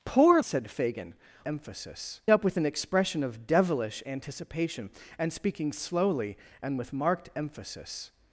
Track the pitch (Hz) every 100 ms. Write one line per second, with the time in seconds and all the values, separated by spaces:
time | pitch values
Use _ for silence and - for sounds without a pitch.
0 | - 247 320 339 - 143 110 - 120 110
1 | 87 - - - 143 151 - 98 - -
2 | - - - 214 196 180 151 - - 190
3 | 190 160 131 110 113 165 180 139 110 -
4 | 135 135 143 - 113 160 165 - 98 -
5 | - - 165 - 202 - 151 139 - 175
6 | 196 147 104 98 - - 135 135 113 135
7 | 156 180 - - 151 - 92 - 73 -
8 | - _ _